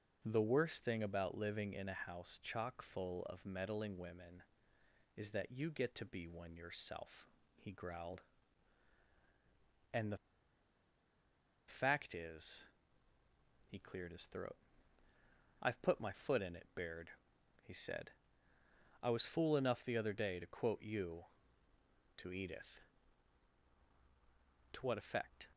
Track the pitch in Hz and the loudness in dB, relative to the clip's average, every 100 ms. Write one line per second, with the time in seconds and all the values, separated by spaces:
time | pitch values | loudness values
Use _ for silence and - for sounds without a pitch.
0 | _ _ 113 110 107 135 160 - - 113 | _ _ 4 4 8 6 4 0 0 2
1 | 104 98 95 98 104 104 104 98 95 92 | 2 2 2 2 0 0 -2 -2 -4 -4
2 | - 87 90 - - 117 117 - - - | -6 -8 -8 -8 -4 -2 -2 -6 -8 -4
3 | 92 90 - 92 101 92 95 107 107 90 | -2 -2 -4 -6 -6 -2 0 0 -2 -4
4 | 87 87 87 90 - _ _ - - - | -6 -10 -14 -16 -18 _ _ -20 -20 -20
5 | _ - 104 104 - 127 160 151 123 - | _ -8 -2 -2 -2 -2 -4 2 0 0
6 | 101 95 85 85 85 85 85 - - - | -6 -6 -6 -8 -10 -10 -6 -4 -4 -4
7 | - - - - _ - 107 95 90 85 | -8 -14 -20 -20 _ -12 -10 -6 -6 -4
8 | 85 92 - _ _ _ _ _ - - | -6 -8 -12 _ _ _ _ _ -20 -20
9 | _ _ _ _ _ - - _ _ 120 | _ _ _ _ _ -20 -20 _ _ -2
10 | 107 104 _ _ _ _ _ _ _ _ | 0 -4 _ _ _ _ _ _ _ _
11 | _ _ _ _ _ _ - - 135 143 | _ _ _ _ _ _ -16 0 4 4
12 | - 85 82 80 - - - _ _ _ | 0 -6 -6 -8 -8 -10 -14 _ _ _
13 | _ _ _ _ _ - - 101 - 95 | _ _ _ _ _ -20 -14 -14 -10 -8
14 | 87 87 - 95 92 - _ - - - | -8 -8 -8 -6 -6 -10 _ -20 -20 -20
15 | - - - - - - 127 - - - | -20 -20 -20 -20 -20 0 0 4 4 4
16 | 110 - - 131 92 85 - - 85 82 | 2 -2 4 4 4 -4 -8 -4 -4 -4
17 | 82 - _ _ _ - - - - 82 | -10 -16 _ _ _ -20 -10 -6 -2 -4
18 | - - _ _ _ - - - - - | -6 -16 _ _ _ -20 -20 -20 -20 -2
19 | 123 117 - - 160 147 131 120 - 117 | 2 4 4 4 6 6 6 4 4 2
20 | 107 98 104 90 87 - 120 104 107 107 | 2 2 0 0 -4 2 2 2 0 0
21 | 87 82 - - - _ - - _ - | 0 -4 -10 -20 -20 _ -20 -20 _ -20
22 | _ - 90 92 92 - - - - _ | _ -10 -6 -2 -2 -4 -10 -18 -20 _
23 | - _ _ _ _ _ _ _ - - | -20 _ _ _ _ _ _ _ -20 -20
24 | - - - - - _ - - 127 104 | -20 -20 -20 -20 -20 _ -14 -2 0 0
25 | - - - - - | 0 -2 -2 -10 -14